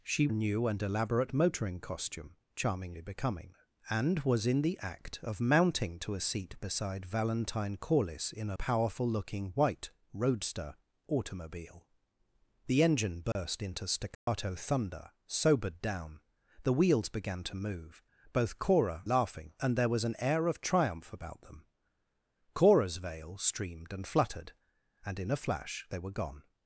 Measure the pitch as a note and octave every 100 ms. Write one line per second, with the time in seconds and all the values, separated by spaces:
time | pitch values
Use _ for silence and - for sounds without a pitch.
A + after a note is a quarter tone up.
0 | - - D3 G#2+ G#2+ G#2 A#2 G2+ G2+ G#2
1 | A2 A#2 C3 C3+ F3 - G#2 F2 - E2+
2 | - - - - _ - B2 F#2 F#2 E2
3 | F2 F#2+ C3 F2+ E2+ - _ _ - A2
4 | C3+ F3+ C3+ A#2+ A2+ C3+ D#3 G3+ F#2+ -
5 | - - G#2+ G#2+ A#2+ D3+ F3+ - F#2+ E2+
6 | - G2 - G#2+ F#2 - F#2+ - G2+ F#2+
7 | F#2 A2 A2+ A2+ A2 A2+ G2+ G2+ - D#3+
8 | F#2 D#2 - - G#2+ F#2+ - A#2 A2+ -
9 | A#2+ A2 - G2+ G2 A2 C#3+ - - _
10 | _ G2 B2+ A#2 - - D2+ - _ _
11 | - D3 - F#2 E2 E2+ D#2+ - _ _
12 | _ _ _ _ _ _ - C3 E3 C#3+
13 | G#2+ E2+ E2+ G2+ F2+ - G2+ F2 G2 -
14 | G2 - - G#2+ G2+ F2+ - C#3 G2+ D#2+
15 | - _ _ - D#3 C#3+ G2 E2 A2 F#2+
16 | D#2 D#2 _ _ _ - C3+ B2+ F#3 B2+
17 | - A2 G2+ F#2 F2+ F#2+ G#2 F2+ D#2+ -
18 | _ _ - B2+ A#2 - - F#3 G2+ D#2+
19 | G#2 B2+ A2+ - D#2+ - C3+ A#2+ A#2+ A#2
20 | A#2 - C3 D#3+ E3+ D3+ - F#3 C3 E2
21 | - F2+ E2 D2+ - D2+ _ _ _ _
22 | _ _ _ _ _ - F#3+ F#3 F#2+ E2+
23 | F2+ D#2+ D#2+ G2 - - F#2+ E2 E2 G2
24 | F#2+ D#3+ B2 - D#2+ - _ _ _ _
25 | - F#2+ F#2 C#3 - E2 - - - F2+
26 | F2+ G2+ D#2+ C#2 _ _